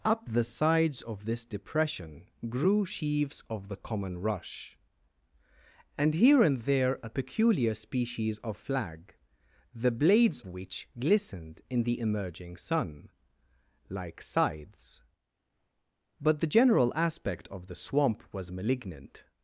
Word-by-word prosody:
Up 220 +1 +2
the 120 +1 +1
sides 155 +5 +2
of 105 -3 -9
this 115 +1 -2
depression 100 - -4 0.2
grew 190 - +2
sheaves 150 -6 -2
of 100 -3 -6
the 100 - -6
common 95 -3 -5
rush, 105 0 -5 1.2
and 150 +2 +2
here 255 - +7
and 145 - +4
there 130 +1 +1
a 115 - -7
peculiar 135 - +1
species 110 0 -3
of 110 -3 -6
flag, 95 - -5 0.6
the 125 +2 +1
blades 170 - +4
which 90 +1 -6
glistened 125 - +1
in 125 -1 +1
the 120 +1 -1
emerging 90 -6 -4
sun, 90 - -3 0.8
like 90 -3 -8
scythes. 75 -4 -2 1.2
But 155 0 +2
the - - +2
general 220 - +5
aspect 160 - 0
of 95 -2 -11
the 90 - -10
swamp 140 +2 +1
was 95 -3 -7
malignant. 95 - -5
120 Hz, 125 wpm, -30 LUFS, 95-155 Hz, 1.2 s, here